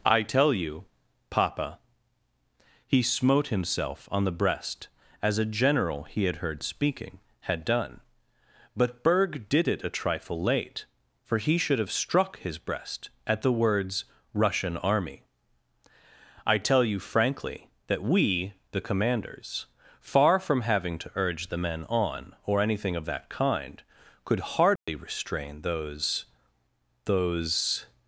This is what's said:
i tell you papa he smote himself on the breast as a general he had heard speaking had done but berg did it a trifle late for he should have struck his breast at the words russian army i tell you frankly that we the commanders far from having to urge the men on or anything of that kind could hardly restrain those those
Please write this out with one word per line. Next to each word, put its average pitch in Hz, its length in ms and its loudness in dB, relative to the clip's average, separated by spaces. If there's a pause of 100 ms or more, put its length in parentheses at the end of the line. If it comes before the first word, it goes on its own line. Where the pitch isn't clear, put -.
i 113 180 4
tell 139 280 4
you 82 340 -2 (440)
papa 80 480 0 (1080)
he 131 160 4
smote 135 460 2
himself 85 600 -2
on 101 140 0
the 95 80 2
breast 85 560 -2 (340)
as 104 160 0
a 110 80 2
general 104 600 0
he - 180 -2
had 90 140 0
heard 78 260 -4
speaking - 560 -4 (220)
had 82 220 -4
done 98 360 -2 (760)
but 120 280 0
berg 165 440 2
did 156 200 4
it 98 180 0
a 87 60 -2
trifle 85 500 -2
late 117 460 -2 (360)
for - 140 -2
he 156 220 2
should 143 180 2
have 107 140 -2
struck - 480 0
his 80 180 -6
breast - 540 -8 (160)
at 110 160 -2
the 131 80 4
words 104 540 0 (280)
russian 98 420 0
army 90 460 0 (1300)
i 107 100 4
tell 127 260 4
you 107 140 0
frankly 113 720 -2 (180)
that 95 140 0
we 104 520 0 (180)
the 95 100 -2
commanders - 840 -2 (340)
far 156 400 4
from 139 220 0
having 92 380 0
to - 180 -10
urge 90 320 -2
the 87 80 -4
men 85 320 -2
on 82 560 -2
or 101 160 2
anything 101 340 0
of 80 120 -4
that 71 220 -6
kind 80 540 -4 (400)
could - 380 -2
hardly 180 340 2
restrain 73 680 -8
those 78 640 -4 (760)
those 87 840 0 (240)